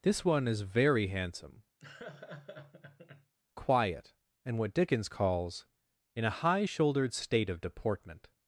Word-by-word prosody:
This 195 +1 +2
one 150 -7 +3
is 110 -2 -1
very 110 +2 +3
handsome, 95 -2 -7 1.9
quiet, 120 -10 0 0.3
and 120 -2 -3
what 110 -2 -2
Dickens 135 - +1
calls 90 -3 -2 0.5
"in 115 - -4
a 110 - +3
high 175 - +2
shouldered 145 - +1
state 110 -4 0
of 85 -2 -6
deportment." - - -6
115 Hz, 120 wpm, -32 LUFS, 95-145 Hz, 1.9 s, one